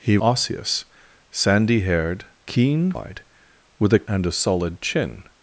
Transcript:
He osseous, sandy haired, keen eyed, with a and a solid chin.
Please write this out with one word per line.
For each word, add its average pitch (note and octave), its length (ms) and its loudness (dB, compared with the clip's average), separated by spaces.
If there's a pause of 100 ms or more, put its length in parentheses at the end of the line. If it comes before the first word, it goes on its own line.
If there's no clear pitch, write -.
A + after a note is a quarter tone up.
He G#2 160 4
osseous, - 640 -2 (440)
sandy G#2+ 520 2
haired, F2 420 -2 (220)
keen D3+ 460 2
eyed, - 300 -10 (560)
with G#2 160 4
a G#2 140 2
and F#2+ 180 0
a F2 60 -2
solid F2 480 -2
chin. F#2+ 480 -6 (140)